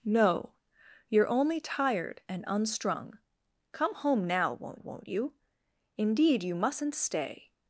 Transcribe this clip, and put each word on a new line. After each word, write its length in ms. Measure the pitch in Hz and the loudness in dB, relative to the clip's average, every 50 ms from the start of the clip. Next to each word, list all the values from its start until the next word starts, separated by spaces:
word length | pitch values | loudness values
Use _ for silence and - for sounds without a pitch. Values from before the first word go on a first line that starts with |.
| _ | _
"No. 500 | 214 208 226 220 190 170 - - - _ _ _ _ _ _ - - - - _ _ | 2 4 4 4 4 4 0 -4 -10 _ _ _ _ _ _ -20 -20 -20 -20 _ _
You're 180 | 220 214 208 | 4 4 4
only 320 | - 240 254 285 311 330 320 | 4 2 2 2 2 0 -4
tired 600 | - - - - 277 269 233 175 165 - - - _ | -6 -6 -4 0 0 0 0 0 -4 -6 -10 -14 _
and 160 | - 185 180 - | -10 -10 -8 -6
unstrung. 720 | - 202 208 220 220 - - - 196 160 - - - - - _ _ _ _ _ _ _ _ _ _ | -2 -2 0 0 -2 -4 -4 -2 -2 -4 -4 -6 -14 -18 -20 _ _ _ _ _ _ _ _ _ _
Come 220 | - - 302 381 427 | -4 -2 -2 -2 -2
home 300 | - - 285 277 214 180 | -2 0 2 2 2 2
now, 280 | 175 180 185 175 139 120 | 2 2 2 2 0 -2
won't 300 | - - - - | -6 -10 -12 -12
won't 320 | - - - - - - | -12 -12 -12 -12 -12 -10
you. 260 | - - 196 247 285 _ _ _ _ _ _ _ _ _ _ _ _ _ | -6 -4 -4 -4 -4 _ _ _ _ _ _ _ _ _ _ _ _ _
Indeed 460 | - 214 214 220 214 311 330 277 202 175 | -2 0 0 4 4 6 6 4 2 0
you 120 | 180 175 | -2 -2
mustn't 400 | 170 196 254 294 - 294 294 285 | 0 -2 -2 -2 -2 -6 -4 -4
stay." 560 | - - - - 160 143 - - - - _ _ _ _ | -4 -4 -2 -2 -4 -4 -4 -10 -16 -18 _ _ _ _